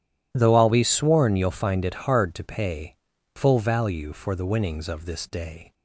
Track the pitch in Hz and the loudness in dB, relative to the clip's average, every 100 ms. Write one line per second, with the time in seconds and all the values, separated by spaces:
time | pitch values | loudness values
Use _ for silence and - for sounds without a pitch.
0 | _ _ _ 123 113 113 113 120 117 - | _ _ _ 2 4 6 6 4 2 0
1 | 147 160 123 98 92 - 104 95 90 - | 2 4 4 2 0 -2 -2 -2 -2 -4
2 | - 127 92 - - - 101 76 80 _ | -2 0 0 -6 -10 -6 -6 -6 -12 _
3 | _ _ _ - 139 127 110 117 110 85 | _ _ _ -2 2 2 0 -2 -2 -4
4 | 76 80 - 92 92 113 95 78 78 78 | -8 -8 -6 -4 -2 -2 -2 -4 -8 -10
5 | 82 85 - 87 82 80 - _ | -8 -10 -8 -10 -10 -14 -20 _